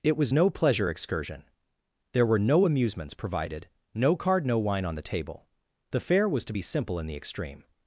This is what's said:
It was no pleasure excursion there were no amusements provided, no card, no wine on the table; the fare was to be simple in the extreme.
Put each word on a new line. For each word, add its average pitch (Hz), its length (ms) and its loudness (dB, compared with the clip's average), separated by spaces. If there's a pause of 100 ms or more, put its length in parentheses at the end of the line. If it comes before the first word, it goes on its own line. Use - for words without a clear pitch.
It 151 140 2
was 131 160 2
no 160 180 4
pleasure 113 400 2
excursion 80 560 -6 (680)
there 123 120 4
were 110 140 4
no 143 260 4
amusements 120 480 0
provided, 82 540 -6 (260)
no 131 220 2
card, 185 300 0
no 120 120 2
wine 101 280 0
on 82 100 -2
the 76 80 -8
table; 78 440 -6 (440)
the 127 100 0
fare 196 260 2
was 147 180 -2
to - 80 -10
be 104 100 -4
simple 101 380 -4
in 80 80 -4
the 78 80 -6
extreme. 71 500 -10 (200)